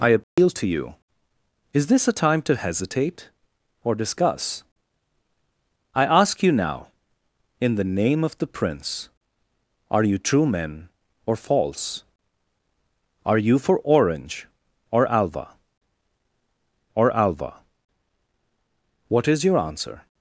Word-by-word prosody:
I 120 - +6
appeal 175 +10 +4
to 155 - -5
you, 90 -4 -4 0.8
is 145 0 +2
this 255 - +4
a 240 - +4
time 155 -4 +2
to 155 -2 +2
hesitate 120 - -4 0.5
or 120 - 0
discuss? 110 -2 -1 1.3
I 135 +1 +3
ask 195 +7 +4
you 185 -3 +5
now, 75 - -2 0.7
in 125 -2 +1
the 100 - -1
name 105 +12 +1
of 160 - -3
the - - -3
prince, 70 -2 -5 0.8
are 105 - +3
you 100 -2 +2
true 145 +9 +2
men 80 - -5 0.4
or 115 - +1
false? 110 - -2 1.2
Are 105 - +4
you 115 +5 +3
for 190 +6 +2
Orange 85 - +1 0.4
or - - +3
Alva - - -1 1.4
or - - +4
Alva? - - -1 1.5
What 120 +4 +1
is 150 0 +3
your 190 -1 +4
answer?" 80 -1 -5
120 Hz, 120 wpm, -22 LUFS, 95-155 Hz, 1.5 s, I